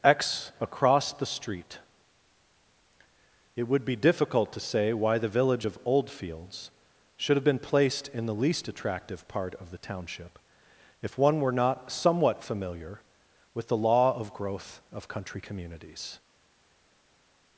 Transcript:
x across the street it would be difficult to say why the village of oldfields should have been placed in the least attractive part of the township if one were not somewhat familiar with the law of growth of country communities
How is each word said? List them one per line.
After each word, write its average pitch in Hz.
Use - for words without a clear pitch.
x -
across 135
the -
street -
it 120
would 131
be 127
difficult 123
to -
say 107
why 110
the 113
village 120
of 104
oldfields 95
should 143
have 135
been 131
placed -
in 117
the 110
least 131
attractive 95
part 92
of 87
the 92
township 90
if -
one 147
were 135
not 127
somewhat 170
familiar 90
with 117
the 120
law 117
of 107
growth 98
of 107
country 98
communities 85